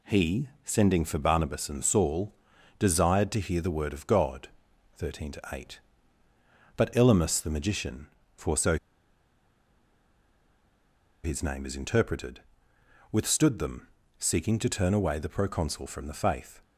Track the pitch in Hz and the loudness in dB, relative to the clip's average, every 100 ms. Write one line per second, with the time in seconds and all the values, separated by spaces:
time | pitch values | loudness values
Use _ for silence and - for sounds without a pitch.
0 | - 104 80 104 143 _ - - 98 90 | 2 2 4 0 -4 _ -4 2 4 4
1 | 76 82 76 80 76 71 - 71 - 110 | 0 0 2 2 0 -4 -8 -4 0 2
2 | 80 80 107 _ _ _ - _ 104 85 | 2 0 -6 _ _ _ -20 _ 0 4
3 | 85 95 104 110 90 87 90 78 73 71 | 4 4 2 -2 -2 -2 -2 -2 -4 -6
4 | - 104 71 64 - - _ _ _ - | 2 2 2 -4 -18 -20 _ _ _ -8
5 | 73 - 76 69 - 67 65 - _ _ | -8 -6 -10 -10 -10 -12 -12 -20 _ _
6 | _ _ _ _ _ _ _ - 113 117 | _ _ _ _ _ _ _ -2 0 6
7 | 127 95 78 - 80 78 78 101 - 64 | 6 6 2 -2 -2 -2 -2 -4 -6 -10
8 | 71 _ _ _ - 76 92 80 _ _ | -18 _ _ _ -2 0 2 0 _ _
9 | _ _ _ _ _ _ _ _ _ _ | _ _ _ _ _ _ _ _ _ _
10 | _ _ _ _ _ _ _ _ _ _ | _ _ _ _ _ _ _ _ _ _
11 | _ _ 82 69 80 69 69 67 65 113 | _ _ -6 -4 -4 -4 -8 -8 0 0
12 | - 71 64 67 _ _ _ _ _ _ | 0 -4 -8 -14 _ _ _ _ _ _
13 | _ 107 - - 156 110 71 62 - _ | _ -2 0 2 2 2 -6 -8 -18 _
14 | _ _ - 90 107 110 - - 92 104 | _ _ -2 -2 0 0 -2 0 0 2
15 | 87 76 73 - 98 - 76 - 67 - | 0 -2 -6 -4 -2 -2 -4 -6 -10 -10
16 | 71 73 101 65 - - _ | -12 -2 -2 -2 -10 -20 _